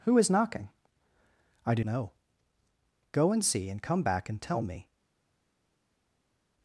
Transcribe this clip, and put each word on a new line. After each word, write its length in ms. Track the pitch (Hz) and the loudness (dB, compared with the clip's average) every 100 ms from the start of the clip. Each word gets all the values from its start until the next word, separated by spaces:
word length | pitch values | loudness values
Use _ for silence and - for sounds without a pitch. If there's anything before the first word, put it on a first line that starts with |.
"Who 120 | - 240 | 4 4
is 120 | 208 | 6
knocking?" 400 | 190 226 - 101 _ _ _ _ _ _ _ _ _ | 2 2 -4 -12 _ _ _ _ _ _ _ _ _
"I 100 | - | -2
do 80 | 117 | -2
know." 280 | 107 123 110 _ _ _ _ _ _ _ _ _ _ | -2 -4 -6 _ _ _ _ _ _ _ _ _ _
"Go 200 | 143 165 | 2 2
and 120 | 220 | 2
see, 260 | 196 107 95 | 0 -2 -4
and 120 | 98 | -8
come 200 | - 180 | -2 0
back 260 | 160 92 - | 2 0 -2
and 120 | 107 | -10
tell 200 | - 170 | -4 -4
me." 280 | 107 87 - _ _ _ _ _ _ _ _ _ _ _ _ _ _ _ _ _ | -4 -8 -16 _ _ _ _ _ _ _ _ _ _ _ _ _ _ _ _ _